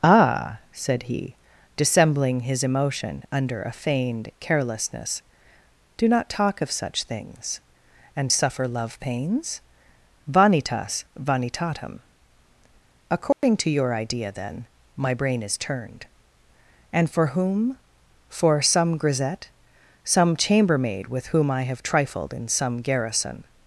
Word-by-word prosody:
"Ah," - - +6
said - - -2
he, - - -7 0.4
dissembling 145 -4 +4
his 130 +1 -1
emotion 135 - -2
under 130 -4 -2
a 120 - -6
feigned 125 -4 -3
carelessness, 115 - -2 0.7
"do 230 - +3
not 235 0 +3
talk 200 -1 0
of 155 - -3
such - - -2
things, - - -8 0.6
and 135 -3 +2
suffer 130 -1 +2
love 115 -2 -6
pains? 145 - -3 0.7
Vanitas 185 -1 +4
vanitatum! 135 +4 -3 1.1
According 275 -6 +2
to 165 - 0
your 135 -5 +1
idea, 110 -1 -4
then, 100 +5 -11 0.3
my 130 -2 -1
brain 125 -2 -2
is 100 -1 -2
turned. 130 -7 -7 0.9
And 165 -2 +2
for 165 -2 +2
whom, 195 - -1 0.5
for 155 -4 +3
some 170 +2 +5
grisette, 145 +3 -2 0.5
some 170 -3 +5
chambermaid 150 - +3
with 130 0 -6
whom 155 -3 +2
I 130 -1 -1
have 130 -1 -6
trifled 145 -4 -1
in 115 -3 -9
some 120 -1 0
garrison? 120 -3 -1
135 Hz, 120 wpm, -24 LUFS, 125-165 Hz, 1.1 s, Ah